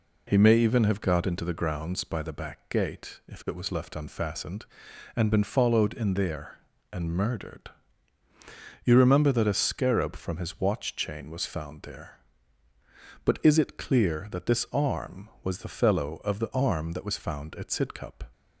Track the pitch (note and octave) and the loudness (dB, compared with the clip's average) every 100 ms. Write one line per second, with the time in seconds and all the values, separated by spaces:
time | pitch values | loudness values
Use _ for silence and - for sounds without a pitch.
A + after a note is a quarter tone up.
0 | _ _ - G2+ G#2+ A#2 A#2 A#2+ G#2+ G2 | _ _ 0 6 8 8 4 4 2 2
1 | G2 F2 F2+ F2 E2+ E2 E2 D2+ D#2+ F2+ | 2 2 2 -2 -4 -2 -2 -2 -4 -6
2 | - E2 D#2 D2 D2+ - _ A2+ F2 - | -4 -4 -4 -8 -10 -10 _ -2 -2 -6
3 | - - - - - E2+ F2+ E2+ - D#2+ | -16 -18 -18 -10 -8 -6 -4 -6 -6 -8
4 | D2+ - D#2+ D#2 - G2+ - - - - | -8 -6 -6 -6 -8 -10 -10 -20 -20 -20
5 | - - A2 G#2+ G#2 - B2 A#2 G#2 - | -10 -2 2 2 2 2 4 4 2 0
6 | G#2+ F#2+ F#2+ D2 D2+ - _ _ _ F2+ | -2 0 -2 -4 -10 -20 _ _ _ -6
7 | E2 E2+ G#2+ A#2 - - - _ _ _ | -2 0 -2 -4 -8 -14 -20 _ _ _
8 | _ _ _ _ - - - - - B2 | _ _ _ _ -20 -20 -20 -6 4 6
9 | B2+ C#3 C#3+ A#2 G#2 G2 - - B2+ G#2+ | 8 6 4 2 2 0 -4 -2 0 2
10 | D#2 - - E2+ E2+ - F#2+ A2 - - | 0 -4 -8 -6 -6 -2 -2 -2 -8 -8
11 | - D2+ D2 E2 - D#2+ D2+ D2+ D2 C#2+ | -8 -8 -10 -8 -8 -8 -10 -12 -14 -14
12 | D#2 - _ _ _ _ _ _ _ - | -16 -20 _ _ _ _ _ _ _ -20
13 | - - - A2+ D#3 D3+ C#3+ - - C3 | -20 -2 0 4 6 6 2 -4 2 4
14 | F#2+ D#2+ G2+ F#2 - A#2 - B2+ D3 E2 | 4 0 -4 -4 0 0 0 -2 0 -2
15 | A1+ F2+ G2+ - F#2+ F#2 - - A#2 F#2 | -6 -12 -16 -6 -4 -4 -8 2 4 4
16 | C#2+ E2 G#2 G#2 A2+ C3 C3 E2 E2 E2+ | 0 -4 -4 -4 -2 0 0 0 -2 -4
17 | G#2 - - D2 D2+ - - - C3+ - | -6 -6 -6 -6 -8 -10 -8 -4 -4 -6
18 | A1+ _ - _ _ _ | -12 _ -14 _ _ _